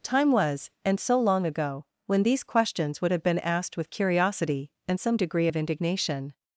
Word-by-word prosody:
Time 275 +3 +3
was, 150 - +1
and 195 0 +1
so 250 0 +2
long 190 -6 +3
ago, 150 -3 -3 0.2
when 195 0 +3
these 245 +3 +2
questions 180 -12 0
would 175 0 +1
have 175 -3 0
been 175 -1 +2
asked 170 +2 -2
with 165 -1 -4
curiosity, 175 -7 0 0.2
and 185 0 0
some 230 +4 0
degree 170 -4 +1
of 165 -1 0
indignation. 155 -3 -2
175 Hz, 185 wpm, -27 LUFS, 160-195 Hz, 0.2 s, Time